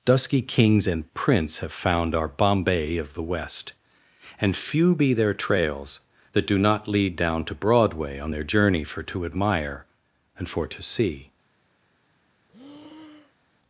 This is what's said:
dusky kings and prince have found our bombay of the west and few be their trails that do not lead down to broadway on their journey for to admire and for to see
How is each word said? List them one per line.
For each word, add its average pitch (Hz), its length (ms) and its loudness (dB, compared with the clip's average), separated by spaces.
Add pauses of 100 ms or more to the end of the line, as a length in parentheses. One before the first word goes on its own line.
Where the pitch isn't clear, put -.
dusky 131 380 2
kings 107 460 4
and 80 260 -4
prince 87 460 0
have 80 120 -8
found 85 440 0
our 80 120 -2
bombay 90 720 0
of 76 160 -8
the 85 80 -8
west 82 520 -8 (640)
and 98 160 2
few 170 400 2
be 143 180 2
their 107 200 2
trails 76 680 -2 (340)
that 101 140 0
do 101 100 2
not 104 300 2
lead 101 280 0
down 82 300 -2
to 78 100 -10
broadway 80 640 0
on 76 140 -6
their 76 140 -6
journey 95 400 2
for 78 200 -10
to 87 220 -6
admire 85 600 -4 (520)
and 87 120 -8
for 80 180 -4
to - 140 -12
see 76 500 -4 (2500)